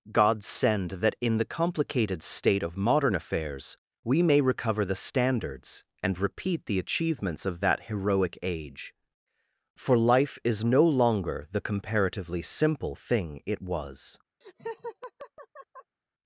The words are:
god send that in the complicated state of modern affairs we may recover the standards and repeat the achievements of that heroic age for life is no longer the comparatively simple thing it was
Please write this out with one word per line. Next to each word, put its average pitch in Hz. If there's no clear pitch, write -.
god 107
send 104
that 95
in 113
the 110
complicated 135
state -
of 85
modern 120
affairs 78
we 143
may 147
recover 117
the 92
standards 107
and 95
repeat 101
the 98
achievements 104
of 87
that 92
heroic 98
age 80
for 123
life 123
is 110
no 127
longer 110
the 104
comparatively 98
simple 139
thing 82
it 101
was 76